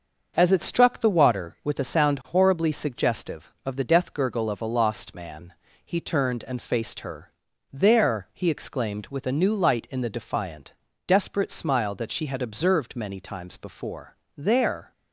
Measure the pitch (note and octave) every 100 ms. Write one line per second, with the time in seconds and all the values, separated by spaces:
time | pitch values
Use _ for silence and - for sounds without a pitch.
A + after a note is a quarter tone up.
0 | _ _ _ - F3+ F#3 - - B3 -
1 | A3 F3 C#3 G2+ E2+ _ D3 D3 C3+ D#3+
2 | D3 C#3+ - F3+ F#3+ E3+ D#3+ D3+ D3 B2
3 | C3 A2+ - D#2+ - _ - B2+ B2 E3
4 | - - C3 A#2 A2 G#2 A2+ A#2+ A2 G#2+
5 | - F2 E2+ D#2 F2 _ _ _ _ E3+
6 | - D3+ C3 B2 - B2+ - A#2+ A2+ -
7 | F#2 D2+ - _ _ _ _ C3+ G3 A#3
8 | D3+ A2 - _ F3 D3 - C3+ A2 G#2
9 | G2 C3+ C3 C#3 F#3+ G#3+ E3+ B2 - B2+
10 | A#2+ A2 - A#2 F#2+ D2+ - _ _ _
11 | - F#3+ - G#3 F#3 - D#3+ C3 G#2 G2+
12 | A2+ - D3 C3 A#2+ G#2 F3 F3+ B2 A#2+
13 | G#2 G2 - F#2+ F2+ - G2+ - A2+ E2
14 | C#2+ _ _ - D3+ B3 G3+ E2+ - _
15 | _